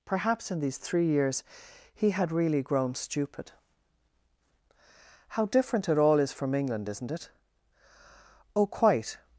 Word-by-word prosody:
Perhaps 220 +3 -1
in 180 - -3
these 140 -2 -3
three 170 -1 0
years 140 -4 +1 0.5
he 215 - +2
had 185 -4 -1
really 165 -3 +1
grown 130 -2 -1
stupid. 145 +1 -5 1.8
"How 220 - 0
different 235 -2 +1
it 160 -2 +2
all 150 0 +6
is 140 -1 +1
from 135 -1 -4
England, 120 -7 -2
isn't 120 +6 -7
it?" 165 - -8 1.3
"Oh, 205 0 +5
quite!" 200 - +2
155 Hz, 135 wpm, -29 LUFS, 135-195 Hz, 1.8 s, all